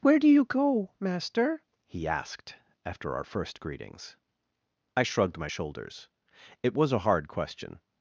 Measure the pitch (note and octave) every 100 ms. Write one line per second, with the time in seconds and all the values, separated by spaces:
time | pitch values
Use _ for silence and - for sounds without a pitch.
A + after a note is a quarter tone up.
0 | C4+ D4+ D4+ D4 C4 B3+ C#4+ A#3+ F#3+ _
1 | F#3+ F3+ - A3+ B3+ D#4+ _ _ _ F2+
2 | D#2+ D#2 - - - - _ _ F2 -
3 | D#2 B1+ - G2 E2 - - C#2 G1+ G1+
4 | - - _ _ _ _ _ _ _ -
5 | B2+ - F#2+ E2 D2+ - D#2 C#2 - -
6 | - _ _ _ - - B2 C3 D3+ A#2+
7 | G2+ F2 D2 - D2+ - - - _ _